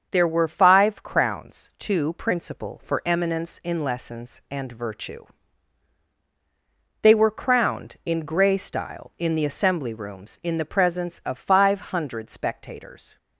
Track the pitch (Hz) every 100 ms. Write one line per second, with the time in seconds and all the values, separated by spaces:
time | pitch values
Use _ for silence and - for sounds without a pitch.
0 | _ 185 170 165 165 - 185 190 208 208
1 | - 165 120 92 - - - _ - 190
2 | 147 - - 175 - - 104 - - 143
3 | - 175 170 165 170 - 175 170 143 123
4 | - 117 120 - _ 143 131 117 117 110
5 | - 69 - _ _ _ _ _ _ _
6 | _ _ _ _ _ _ _ _ _ _
7 | 214 220 214 - - 254 175 110 95 -
8 | - 165 151 160 196 190 - 127 87 80
9 | - _ 170 160 147 - 190 180 127 110
10 | 104 95 101 - 170 165 156 - 180 175
11 | 175 - - 131 - 190 196 202 - 180
12 | 147 117 110 - 123 - - - - -
13 | - - _